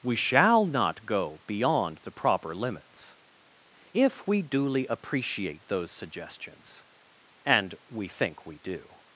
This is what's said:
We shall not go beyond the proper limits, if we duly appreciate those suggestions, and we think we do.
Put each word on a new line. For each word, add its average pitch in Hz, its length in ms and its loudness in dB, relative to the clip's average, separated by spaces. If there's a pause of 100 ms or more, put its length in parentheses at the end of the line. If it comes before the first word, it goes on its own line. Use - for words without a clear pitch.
We 123 120 2
shall 208 500 6
not 123 400 0
go 87 400 -2
beyond 107 580 0
the 90 80 -10
proper 87 440 0
limits, 101 600 -8 (760)
if 254 340 2
we 202 160 2
duly 135 460 0
appreciate 104 800 -4
those 90 240 -2
suggestions, - 920 -14 (600)
and 101 300 2 (140)
we 107 200 -6
think 87 380 -4
we 76 140 -14
do. 85 380 -10 (180)